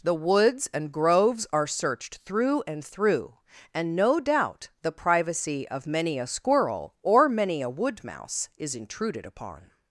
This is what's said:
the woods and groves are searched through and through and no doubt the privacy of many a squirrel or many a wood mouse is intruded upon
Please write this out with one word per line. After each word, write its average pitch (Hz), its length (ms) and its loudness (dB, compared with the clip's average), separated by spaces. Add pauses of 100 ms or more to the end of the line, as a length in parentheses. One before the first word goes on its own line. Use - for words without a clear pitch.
the 170 120 0
woods 202 580 2
and 151 180 -4
groves 185 600 4
are 151 140 2
searched - 520 -4
through 247 480 0
and 151 160 -8
through 190 540 -2 (360)
and 165 220 -2
no 233 240 4
doubt 262 500 -2 (120)
the 120 100 -2
privacy 160 760 -2
of 135 200 -8
many 160 320 -2
a 123 80 -6
squirrel 127 760 0
or 247 280 6
many 196 320 -2
a 123 80 -2
wood 202 340 -6
mouse - 540 -10
is 147 180 -6
intruded 123 500 -8
upon 87 460 -16 (180)